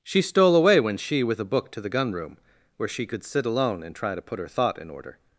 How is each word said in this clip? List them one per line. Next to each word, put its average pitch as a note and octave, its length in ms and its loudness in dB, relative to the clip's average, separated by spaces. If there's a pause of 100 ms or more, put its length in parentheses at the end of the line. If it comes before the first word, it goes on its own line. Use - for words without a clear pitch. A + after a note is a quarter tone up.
She - 180 2
stole F#3 340 4
away F3 240 6
when G#2+ 180 0
she C#3 260 -2
with A2+ 160 -2
a G#2+ 60 -6
book A2+ 260 -2
to A2+ 100 -12
the G2+ 80 -6
gun B2 240 -2
room, E2+ 260 -8 (380)
where G#2+ 120 -6
she A#2 180 -6
could G2 180 -10
sit C3+ 220 -4
alone A#2 380 -2
and E2 100 -14
try G2+ 200 -6
to F2+ 80 -8
put - 180 -10
her E2 80 -8
thought A#2+ 300 -2
in D#2+ 120 -14
order. C2+ 300 -16 (180)